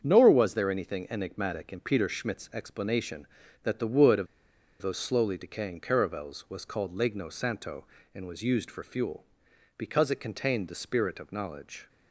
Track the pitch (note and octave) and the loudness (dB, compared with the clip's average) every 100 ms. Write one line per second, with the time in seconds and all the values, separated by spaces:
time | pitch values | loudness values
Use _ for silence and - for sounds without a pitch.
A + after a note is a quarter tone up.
0 | C#3 G#3 B3 C#3 G#2+ A2+ G2 F#2+ F2 G2 | 8 10 10 8 6 2 0 -2 -4 -8
1 | F2+ A2 F#2 - G2 E2 - F2+ - C3 | -6 -6 -6 -2 -4 -4 -10 -12 0 2
2 | F#2+ - A2+ - - A#2 - - G2+ A#2 | 2 -2 -6 -6 -8 -10 -10 -6 -2 -2
3 | - D2 D2+ - - _ - - A2 C3 | -2 -12 -14 -20 -20 _ -6 -2 0 6
4 | C#3 G2+ F#2 _ _ _ _ _ G2 F#2 | 6 6 0 _ _ _ _ _ -6 -4
5 | - B2 A2 F2+ - - G2+ E2+ - B2+ | -2 0 0 -2 -8 -8 -8 -10 -2 0
6 | F#2+ D#2+ D2 C#2+ - F#2+ - A2 F#2+ F#2 | 0 -4 -10 -14 -12 -12 -8 -6 -6 -2
7 | A#2 G#2 E2 - B2 A2 - C#2+ - - | -2 -2 -10 -6 -6 -6 -8 -12 -16 -20
8 | _ G2 F#2 E2 A#2 B2 - - - B2+ | _ -12 -10 -6 0 0 -2 -12 -10 -6
9 | G#2+ - _ _ _ _ _ - G#2 D3 | -6 -6 _ _ _ _ _ -12 -2 0
10 | C#3+ C#3 A#2 G2 C3+ A#2+ E2+ E2+ - B2 | 2 0 -6 -4 -2 -2 -4 -8 -2 0
11 | G2 - D2+ G#2 G2 D2 C#2+ - - _ | 0 -4 -10 -8 -6 -10 -14 -18 -20 _
12 | _ | _